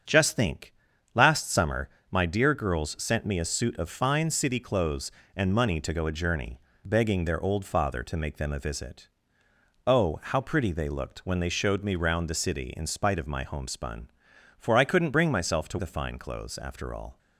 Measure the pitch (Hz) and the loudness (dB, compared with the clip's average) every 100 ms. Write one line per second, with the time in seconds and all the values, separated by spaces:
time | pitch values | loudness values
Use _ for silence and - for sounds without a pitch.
0 | - 151 151 - 95 69 - _ _ _ | 6 4 4 2 -2 -2 -14 _ _ _
1 | _ 110 143 156 - - 80 65 71 _ | _ 6 6 6 0 0 2 -2 -6 _
2 | _ 92 87 101 139 139 104 82 76 - | _ 0 2 4 2 2 0 0 -2 -6
3 | - 117 - 92 82 - 117 - 85 - | -2 0 0 -2 0 0 -2 -2 -6 -2
4 | 131 147 160 - 147 123 - 101 82 69 | 0 2 0 0 0 -2 0 0 0 -2
5 | - - _ - 95 104 120 80 76 82 | -8 -14 _ -2 2 2 2 0 -2 -2
6 | 80 78 87 82 60 64 _ _ 101 110 | -2 -2 -2 -2 -4 -14 _ _ 0 0
7 | 110 92 82 82 95 101 95 87 71 64 | 2 2 0 0 0 -2 0 0 0 -4
8 | - 82 76 - 73 71 76 71 60 - | -6 -4 -4 -4 -4 -2 -4 -6 -10 -14
9 | - _ _ _ _ _ _ _ - 127 | -20 _ _ _ _ _ _ _ 2 4
10 | 90 76 - 135 127 160 113 80 73 71 | 4 0 -2 -2 0 0 2 0 -2 -2
11 | 62 - - 90 87 - 104 98 101 90 | -6 -8 -2 0 0 0 2 2 0 0
12 | 82 82 80 80 - 71 64 - 80 - | 2 0 -2 -2 -2 -4 -6 -6 -6 0
13 | 104 92 76 69 67 76 65 - 65 55 | 0 0 -2 -6 -6 -8 -8 -8 -8 -10
14 | 55 _ _ - - _ - 113 139 180 | -14 _ _ -20 -20 _ 4 4 6 2
15 | 165 135 170 107 - 80 - 90 87 - | 4 2 2 0 0 -2 -2 -6 -4 -6
16 | 65 60 - 58 55 - 67 - 64 55 | -6 -8 -8 -8 -8 -10 -10 -10 -10 -8
17 | 53 - _ | -12 -16 _